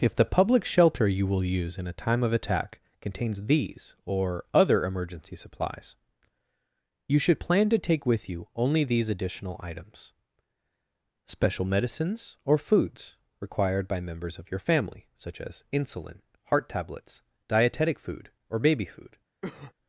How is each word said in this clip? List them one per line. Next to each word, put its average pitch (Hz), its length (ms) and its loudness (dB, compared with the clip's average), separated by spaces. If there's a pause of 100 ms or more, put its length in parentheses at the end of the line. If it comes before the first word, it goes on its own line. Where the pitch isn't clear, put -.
If - 140 2
the 208 100 6
public 202 400 4
shelter 160 420 4
you 95 200 2
will 95 160 2
use 90 340 -2
in 90 80 -6
a 87 80 -6
time 120 300 0
of 113 100 2
attack - 480 -2 (200)
contains 104 440 -4
these 135 580 -2
or 95 480 -2
other 127 320 4
emergency 90 520 -6
supplies, - 600 -10 (1120)
you 143 120 4
should 165 200 2
plan 202 300 2
to 220 80 4
take 165 280 0
with 120 220 2
you 85 280 -8
only 143 280 2
these 117 280 0
additional 92 480 -6
items: 87 520 -14 (1160)
Special - 380 -2
medicines 120 680 -4 (100)
or 147 120 4
foods - 600 -2 (220)
required 98 480 -2
by 95 120 -2
members 85 400 -8
of - 100 -20
your 95 100 -4
family, - 560 -2
such - 240 -12
as - 320 -12
insulin, 85 500 -6 (240)
heart 147 220 0
tablets, - 540 -8 (260)
dietetic 120 520 2
food - 320 -10 (180)
or 113 80 -4
baby 123 280 2
food. - 320 -20 (720)